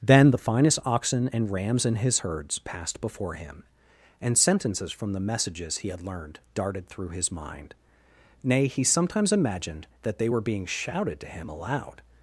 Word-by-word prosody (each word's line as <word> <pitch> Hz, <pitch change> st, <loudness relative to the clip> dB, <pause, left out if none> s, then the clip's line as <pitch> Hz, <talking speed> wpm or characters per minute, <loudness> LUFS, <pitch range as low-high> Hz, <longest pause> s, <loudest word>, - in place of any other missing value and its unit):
Then 135 Hz, +1 st, +10 dB
the 125 Hz, -, +2 dB
finest 135 Hz, +8 st, +4 dB
oxen 125 Hz, +1 st, +1 dB
and 115 Hz, -3 st, -1 dB
rams 105 Hz, +6 st, 0 dB
in 115 Hz, -2 st, +1 dB
his 125 Hz, +2 st, +3 dB
herds 75 Hz, -3 st, -5 dB
passed -, -, -7 dB
before -, -, -6 dB
him -, -, -15 dB, 0.6 s
and 120 Hz, -1 st, -1 dB
sentences 175 Hz, -, +4 dB
from 105 Hz, -3 st, -6 dB
the 95 Hz, -, -5 dB
messages 90 Hz, -6 st, -3 dB
he 100 Hz, -, -7 dB
had 90 Hz, -2 st, -9 dB
learned 90 Hz, -5 st, -11 dB, 0.2 s
darted 95 Hz, -1 st, -4 dB
through 90 Hz, -1 st, -10 dB
his 90 Hz, +1 st, -1 dB
mind; 75 Hz, -4 st, -12 dB, 0.7 s
nay 130 Hz, +1 st, +3 dB
he 130 Hz, +1 st, -2 dB
sometimes 175 Hz, +10 st, +4 dB
imagined 90 Hz, -, -1 dB, 0.2 s
that -, -, -4 dB
they 115 Hz, -, 0 dB
were 115 Hz, 0 st, +1 dB
being 105 Hz, -4 st, -4 dB
shouted -, -, -4 dB
to -, -, -13 dB
him -, -, -12 dB
aloud. -, -, -7 dB
110 Hz, 175 wpm, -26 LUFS, 90-130 Hz, 0.7 s, Then